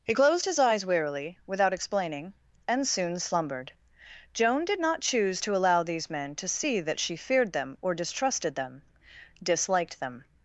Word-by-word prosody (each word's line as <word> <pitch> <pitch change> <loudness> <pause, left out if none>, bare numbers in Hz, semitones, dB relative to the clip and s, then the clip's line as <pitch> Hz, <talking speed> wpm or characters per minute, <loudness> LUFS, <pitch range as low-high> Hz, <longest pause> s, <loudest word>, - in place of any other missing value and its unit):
He 225 - 0
closed 300 - +5
his 370 -7 0
eyes 220 -7 +4
wearily, 155 -1 -2
without 195 -1 +2
explaining, 180 -3 -4 0.3
and 255 +4 +1
soon 180 -6 0
slumbered. 150 -7 -3 0.6
Joan 240 +7 +2
did 410 +1 -1
not 325 0 +1
choose 195 -7 +1
to 205 -2 -1
allow 180 -2 +4
these 165 -2 -5
men 145 -1 -6
to 185 +3 -5
see 250 - 0
that 155 -1 -3
she 170 - -1
feared 250 +2 +1
them 135 -2 -4
or 185 -1 0
distrusted 175 - -1
them 130 0 -7 0.6
disliked 175 -1 +1
them. 125 0 -8
185 Hz, 165 wpm, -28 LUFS, 155-230 Hz, 0.6 s, closed